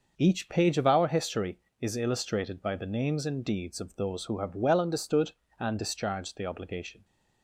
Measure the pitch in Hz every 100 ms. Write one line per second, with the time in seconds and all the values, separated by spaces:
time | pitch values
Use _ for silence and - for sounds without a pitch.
0 | _ - 160 180 - - 175 147 131 151
1 | 170 160 - 117 92 - _ _ 113 120
2 | 117 123 - 107 92 92 101 92 95 110
3 | 139 151 147 139 120 101 87 - 92 -
4 | 98 92 - 101 98 92 127 175 175 160
5 | - 151 160 _ _ _ 117 110 107 -
6 | 107 95 92 - 92 87 87 90 87 -
7 | _ _ _ _